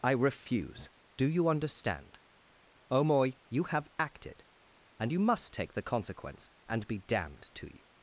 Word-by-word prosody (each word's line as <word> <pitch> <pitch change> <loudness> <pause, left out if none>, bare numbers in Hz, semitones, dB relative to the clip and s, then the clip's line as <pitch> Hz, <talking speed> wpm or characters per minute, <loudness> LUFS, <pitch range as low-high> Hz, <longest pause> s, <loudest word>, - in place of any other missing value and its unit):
I 125 - +5
refuse 135 0 0 0.3
do 130 - +4
you 170 +3 +3
understand? 155 -2 +2 0.7
O'Moy, 135 -1 +5
you 145 +9 0
have 150 -3 -1
acted; 155 -2 -4 0.6
and 110 +7 -1
you 175 - +1
must 225 +2 +3
take - - -4
the - - -3
consequence, - - -4 0.2
and 115 -2 -2
be 110 -3 -4
damned 95 - -2
to - - -8
you." - - -20
140 Hz, 150 wpm, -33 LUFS, 125-160 Hz, 0.7 s, I